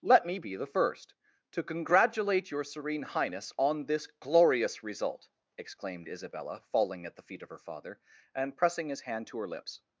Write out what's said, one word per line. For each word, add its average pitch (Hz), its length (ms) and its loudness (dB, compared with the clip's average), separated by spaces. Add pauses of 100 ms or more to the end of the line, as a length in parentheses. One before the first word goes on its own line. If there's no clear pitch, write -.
"Let 208 220 8
me 180 140 -4
be 104 160 -6
the 110 100 -4
first - 480 -2 (380)
to - 100 -4
congratulate 190 880 2
your 143 140 -4
Serene 147 400 -6
Highness 127 540 -4
on 143 280 0
this 151 220 -2
glorious 135 720 4
result!" 104 480 -4 (280)
exclaimed 87 500 -10
Isabella, 85 560 -8
falling 92 420 0
at 85 100 -10
the - 60 -18
feet 90 220 -12
of - 60 -16
her 82 100 -12
father, 85 400 -10 (340)
and 135 240 -6
pressing 170 320 0
his 139 120 -6
hand 113 260 -6
to 131 100 -10
her 104 100 -4
lips. - 340 -10 (180)